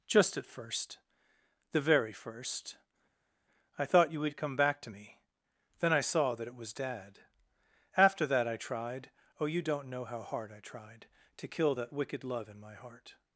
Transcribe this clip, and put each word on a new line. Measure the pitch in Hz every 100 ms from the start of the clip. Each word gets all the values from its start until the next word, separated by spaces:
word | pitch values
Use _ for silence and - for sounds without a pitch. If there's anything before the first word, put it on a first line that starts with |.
| -
Just | 214 185 151
at |
first, | - - 113 - - - _ _ _ _ _ _ _
the | 151
very | 139 147 110
first, | 101 - 113 127 - - - _ _ _ _ _ _ _ _ _ -
I |
thought | 139 180 156
you | 160
would | 151 139
come | 147 131
back | 143 143
to | -
me. | 202 208 - _ _ _ _ _ _
Then | 170
I | 156
saw | 131 165 135
that | 117 117
it |
was | 123 113
dad. | - 131 113 98 - _ _ _ _ _ _ _ -
After | 190 - 147
that | 131 117
I | 113
tried | - 117 117 127 - _ _ _
oh, |
you | 151 170
don't | 156 143 131
know | 127
how | 117 120
hard | - 131 107
I | 107
tried | - 120 107 113 - _ _ -
to | 151
kill | - 156
that | 123 120
wicked | 143 143 131
love | 127 123 104
in | 104
my | 104
heart. | 104 123 117 - - _